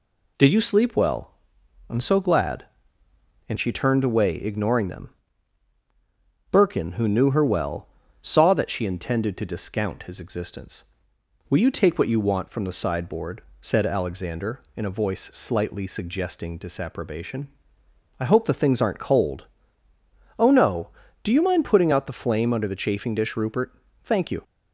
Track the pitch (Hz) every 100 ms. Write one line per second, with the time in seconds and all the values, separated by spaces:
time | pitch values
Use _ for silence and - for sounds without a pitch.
0 | _ _ _ - 139 208 - 202 240 -
1 | 85 58 - _ _ _ _ _ - 120
2 | - 196 185 156 80 64 - _ _ _
3 | _ _ _ _ - 107 123 - 135 135
4 | 131 113 101 80 107 104 104 120 98 -
5 | - _ _ _ _ _ _ _ _ _
6 | _ _ _ _ _ 190 196 - 82 87
7 | 113 104 139 139 147 92 71 82 - _
8 | _ _ - - 165 175 - - 107 90
9 | - 117 107 92 92 85 - 110 104 67
10 | - 90 85 87 87 - - - _ _
11 | _ _ _ _ _ 143 247 - 185 -
12 | 123 113 101 95 - - 95 90 98 85
13 | 87 85 85 107 - - - 117 101 98
14 | 90 90 90 82 98 139 _ - 104 101
15 | 101 95 - - - 113 104 101 95 -
16 | 87 92 90 - 85 82 90 - 82 -
17 | 82 76 85 131 143 _ _ _ _ _
18 | _ _ 123 214 226 131 143 123 107 -
19 | - 135 80 67 - _ _ _ _ _
20 | _ _ _ - 240 277 139 87 85 -
21 | - _ - 254 370 359 269 196 170 139
22 | - - 123 110 117 117 104 95 - 101
23 | 120 107 110 - 110 123 127 _ _ _
24 | - 208 - 82 - _ _